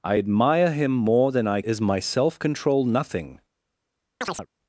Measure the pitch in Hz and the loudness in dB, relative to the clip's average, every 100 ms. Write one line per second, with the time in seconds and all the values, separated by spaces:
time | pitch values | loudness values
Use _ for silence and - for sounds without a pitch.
0 | 95 101 101 104 127 160 175 147 139 131 | 0 0 2 2 2 4 2 0 0 0
1 | 110 120 135 127 107 101 104 107 107 98 | 2 4 2 2 0 -2 -2 -2 0 0
2 | - - 151 - 151 147 147 139 123 120 | -2 -2 -2 -2 -4 -2 0 0 2 0
3 | - 90 71 64 _ _ _ _ _ _ | -2 -8 -8 -18 _ _ _ _ _ _
4 | _ _ 233 180 180 _ | _ _ -8 -8 -12 _